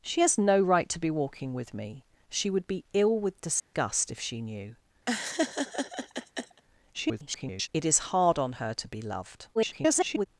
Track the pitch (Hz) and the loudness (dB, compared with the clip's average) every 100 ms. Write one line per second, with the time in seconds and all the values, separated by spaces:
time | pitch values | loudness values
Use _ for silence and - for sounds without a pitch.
0 | - - 339 - 202 196 185 175 - 165 | -2 2 4 4 6 6 6 4 4 -2
1 | 165 156 139 - 135 127 120 104 107 131 | 0 0 -2 -4 -6 -6 -6 -8 -8 -12
2 | _ _ _ - 202 190 185 185 - 202 | _ _ _ -2 0 0 0 -6 -2 2
3 | 208 226 202 - 165 - _ - 113 - | 4 2 0 -4 -4 -4 _ -2 0 0
4 | - - - 117 113 107 101 120 _ _ | -4 -6 -8 -6 -8 -8 -12 -16 _ _
5 | - 226 - - 311 - 285 - 269 - | -4 -4 -4 -2 -2 -2 -6 -4 -6 -8
6 | - - - - - _ _ _ _ - | -10 -12 -12 -12 -12 _ _ _ _ -4
7 | - - 147 - 131 95 - 160 160 156 | -2 -4 -8 -8 -8 -6 -4 0 2 2
8 | - 185 180 160 131 123 113 113 - 110 | 2 4 4 4 -2 -2 -4 -4 -8 -10
9 | 110 95 - - - 226 226 - 302 302 | -6 -6 -8 -16 -4 0 0 2 2 4
10 | 359 - 196 | 0 0 -2